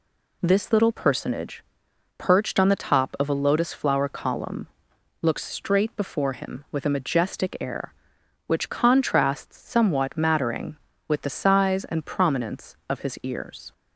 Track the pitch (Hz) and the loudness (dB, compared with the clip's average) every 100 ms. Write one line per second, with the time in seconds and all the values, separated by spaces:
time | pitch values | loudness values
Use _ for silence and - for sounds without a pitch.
0 | _ _ _ _ 170 196 - 214 226 - | _ _ _ _ 2 2 4 2 2 2
1 | 151 127 - 95 85 - _ _ _ _ | 0 0 -4 -4 -6 -12 _ _ _ _
2 | _ _ - 185 - - 190 196 - 139 | _ _ 2 2 2 2 2 2 2 0
3 | 131 - 147 139 143 156 170 - 147 139 | 0 -2 -2 2 2 2 0 -2 0 0
4 | 143 - 131 143 - - - _ _ _ | -2 -2 -2 -2 -4 -8 -10 _ _ _
5 | _ _ 165 151 - - - 202 214 - | _ _ -2 -2 -6 -12 0 0 0 -4
6 | 190 - 139 139 - - - 143 147 143 | -4 -2 -2 -4 -8 -10 -6 -4 0 -2
7 | 135 170 185 - 185 - 127 - - _ | 2 2 2 -2 -6 -4 -6 -6 -10 _
8 | _ _ _ _ - 160 - - 240 269 | _ _ _ _ -4 -4 -2 2 4 4
9 | - 160 135 139 - - - 233 220 143 | 2 2 2 -2 -12 -20 -2 2 4 2
10 | 135 - 160 156 123 - 151 151 _ _ | 0 0 0 2 0 -4 -8 -10 _ _
11 | _ 151 139 - 196 196 190 190 - 165 | _ -2 -2 0 4 4 2 -2 -2 -6
12 | - - 175 135 113 131 - - - 139 | -4 0 2 2 -2 -8 -12 -20 -8 -4
13 | 135 - 131 123 - - - _ _ | -4 -6 -6 -6 -8 -14 -20 _ _